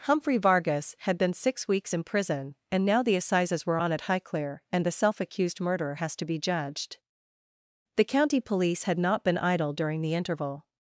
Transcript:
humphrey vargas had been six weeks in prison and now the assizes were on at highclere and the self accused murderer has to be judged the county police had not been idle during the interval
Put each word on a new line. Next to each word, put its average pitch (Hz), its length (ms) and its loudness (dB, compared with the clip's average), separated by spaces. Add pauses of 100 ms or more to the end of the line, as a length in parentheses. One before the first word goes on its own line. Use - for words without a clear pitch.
humphrey 277 340 2
vargas 170 600 2
had 185 180 0
been 185 120 4
six - 360 -2
weeks 196 260 -2
in 165 120 -2
prison 143 520 -4 (160)
and 190 140 2
now 214 160 4
the 226 140 4
assizes 180 500 0
were 165 120 2
on 165 160 0
at 151 100 -2
highclere 151 580 -4 (120)
and 175 140 0
the 175 60 2
self - 280 0
accused 180 400 -2
murderer 170 360 -2
has 156 240 -6
to - 80 -6
be 165 120 -4
judged 151 600 -4 (1000)
the 220 80 4
county 277 380 2
police 180 420 0
had 175 160 0
not 180 240 0
been 175 140 2
idle 170 340 0
during 156 300 -2
the 160 120 -2
interval 151 520 -4 (180)